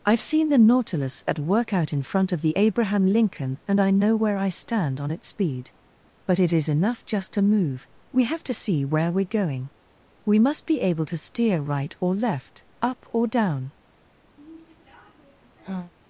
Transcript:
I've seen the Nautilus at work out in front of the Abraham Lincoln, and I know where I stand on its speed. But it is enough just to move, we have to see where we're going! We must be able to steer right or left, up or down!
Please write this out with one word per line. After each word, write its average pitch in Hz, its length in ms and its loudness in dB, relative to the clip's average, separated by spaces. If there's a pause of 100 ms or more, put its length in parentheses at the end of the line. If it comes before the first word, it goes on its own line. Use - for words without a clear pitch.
I've 220 180 4
seen 311 280 0
the 285 80 4
Nautilus 214 680 2
at 160 100 -2
work 190 360 0
out 170 200 0
in 143 80 0
front 190 300 -2
of 165 100 -2
the 156 140 0
Abraham 202 580 2
Lincoln, 196 540 -2
and 202 140 2
I 196 100 4
know 196 260 2
where 214 220 0
I 196 120 -2
stand 156 520 -2
on 147 80 -4
its - 180 -6
speed. 131 460 -4 (560)
But 180 140 2
it 170 120 2
is 160 160 2
enough 180 360 0
just - 300 -4
to 196 80 0
move, 196 440 0 (240)
we 254 140 2
have 302 200 -4
to - 100 -2
see 147 300 0
where 156 280 0
we're 190 120 0
going! 143 460 -4 (540)
We 214 160 4
must 277 260 2
be 311 140 0
able 160 240 0
to 165 120 -4
steer 208 440 0
right 143 400 -4
or 180 120 0
left, 196 520 -4 (180)
up 247 260 -6
or 233 200 0
down! 151 420 -2 (2500)